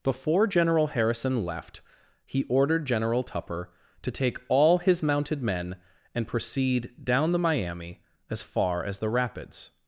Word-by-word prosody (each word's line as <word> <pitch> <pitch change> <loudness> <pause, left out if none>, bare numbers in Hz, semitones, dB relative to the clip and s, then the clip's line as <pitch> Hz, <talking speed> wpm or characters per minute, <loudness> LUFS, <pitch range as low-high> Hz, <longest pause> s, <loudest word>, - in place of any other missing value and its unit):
Before 155 - +2
General 165 -4 +3
Harrison 120 - 0
left, 85 -3 -8 0.4
he 135 0 -1
ordered 140 +5 +2
General 120 0 +1
Tupper 85 -5 -7 0.3
to - - -2
take 125 -3 -1
all 155 +7 +6
his 175 -1 +2
mounted 145 -1 0
men 90 -4 -3 0.3
and 115 -2 -2
proceed 125 0 0
down 145 +7 +2
the 175 - +2
Miami 90 - -2 0.3
as - - -2
far 90 -1 -1
as 100 -1 -4
the 110 - -2
Rapids. 125 0 -3
125 Hz, 145 wpm, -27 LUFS, 110-150 Hz, 0.4 s, all